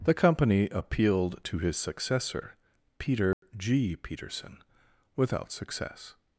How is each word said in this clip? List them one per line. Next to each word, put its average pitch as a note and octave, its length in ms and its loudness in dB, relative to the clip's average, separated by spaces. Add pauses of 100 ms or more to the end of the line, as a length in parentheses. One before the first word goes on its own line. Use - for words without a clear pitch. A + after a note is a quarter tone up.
The D#3+ 120 4
company A#2 540 6
appealed F#2+ 760 0
to - 140 -6
his D#2+ 180 0
successor, - 800 -6 (440)
Peter G2+ 480 0 (100)
G. G#2 400 0
Peterson - 680 -12 (540)
without - 340 -2
success. - 640 -10 (240)